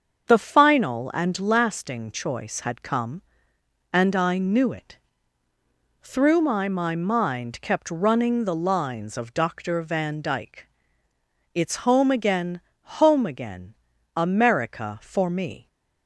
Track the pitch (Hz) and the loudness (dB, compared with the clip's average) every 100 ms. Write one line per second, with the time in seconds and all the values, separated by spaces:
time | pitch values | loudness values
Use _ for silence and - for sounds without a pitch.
0 | _ _ - 226 - 294 294 294 160 117 | _ _ 4 4 6 6 8 6 0 -4
1 | 127 147 175 180 196 226 233 - - 120 | -6 -2 -2 -2 0 2 0 -4 -10 -8
2 | 110 - 170 120 113 - 120 123 - 135 | -8 -8 -6 -6 -8 -8 -8 -8 -4 -4
3 | 117 165 _ _ _ _ _ _ _ 180 | -4 -10 _ _ _ _ _ _ _ 2
4 | 190 190 180 185 190 226 254 98 _ - | 2 2 0 0 0 0 0 -4 _ -20
5 | _ _ _ _ _ _ _ _ _ _ | _ _ _ _ _ _ _ _ _ _
6 | - - 285 339 302 214 196 190 170 165 | -10 2 4 4 2 0 -2 -2 -2 -2
7 | 180 233 185 123 120 - - 190 - 165 | -2 0 0 -4 -8 -12 -4 -4 -4 -2
8 | 208 226 240 240 208 160 175 190 139 120 | 2 2 2 0 -2 -2 0 0 -2 -6
9 | 107 123 113 - 165 - - 170 160 165 | -8 -10 -6 -2 -2 -2 -6 -6 -4 -4
10 | 151 151 151 131 104 - - _ _ _ | -4 -6 -4 -4 -6 -20 -20 _ _ _
11 | _ _ _ _ _ 175 165 - 247 262 | _ _ _ _ _ -4 -4 -2 2 4
12 | 269 262 208 185 175 175 _ _ - - | 4 2 0 0 -4 -8 _ _ -20 4
13 | 311 294 208 127 117 90 90 _ _ _ | 4 4 0 -6 -10 -10 -16 _ _ _
14 | _ - 170 196 240 175 113 - 107 104 | _ -2 0 4 4 2 -2 -6 -8 -10
15 | - - 180 180 170 98 _ _ _ _ | -6 -2 -2 -2 -6 -10 _ _ _ _